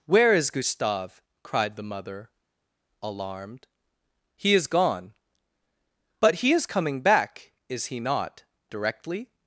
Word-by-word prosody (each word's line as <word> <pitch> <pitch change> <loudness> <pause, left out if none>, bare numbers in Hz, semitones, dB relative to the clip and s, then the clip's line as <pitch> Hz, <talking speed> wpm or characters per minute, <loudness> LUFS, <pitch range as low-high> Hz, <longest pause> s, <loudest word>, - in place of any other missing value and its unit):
"Where 220 +7 +7
is 160 -8 +3
Gustave?" 105 -7 -3 0.2
cried 105 -1 -2
the 105 - -11
mother, 100 +1 -11 0.7
alarmed. 100 +3 -10 0.7
"He 200 0 +3
is 185 -7 +4
gone." 110 - 0 1.1
"But 160 - +6
he 250 - +3
is 335 -3 +2
coming 150 -9 -3
back, - - +2 0.2
is 125 -2 -4
he 125 - -8
not, 135 +4 -4 0.3
directly?" 115 - -5
125 Hz, 120 wpm, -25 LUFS, 105-175 Hz, 1.1 s, Where